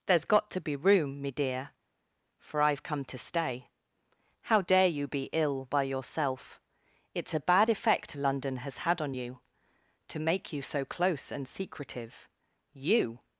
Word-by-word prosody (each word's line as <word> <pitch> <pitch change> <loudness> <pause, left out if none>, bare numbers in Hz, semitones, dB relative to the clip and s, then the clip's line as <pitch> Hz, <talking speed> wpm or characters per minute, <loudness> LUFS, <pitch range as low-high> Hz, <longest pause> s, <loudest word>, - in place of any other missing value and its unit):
"There's 170 -4 +5
got 210 - +4
to 185 - -1
be 150 -2 -3
room, 145 -4 +3
me 140 - -3
dear, 130 0 -3 0.7
for 150 - -4
I've 150 -1 +3
come 145 -3 -4
to 130 - -8
stay. 130 -4 -3 0.7
How 215 -2 +4
dare 185 -1 +5
you 145 -4 -2
be 140 -1 -4
ill 140 -4 0
by 140 +2 +1
yourself? 135 0 -3 0.5
It's - - -3
a 155 - +1
bad 185 +8 +5
effect 220 -7 +1
London 135 -1 -1
has 130 +1 -7
had 170 -1 +1
on 140 -3 -3
you 125 -1 -7 0.7
to 155 - -6
make 170 +4 -1
you 145 -2 -4
so 140 +1 -2
close 175 +1 -1
and 135 -2 -4
secretive. 135 -10 -6 0.4
You! 135 - +1
145 Hz, 160 wpm, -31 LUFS, 135-170 Hz, 0.7 s, There's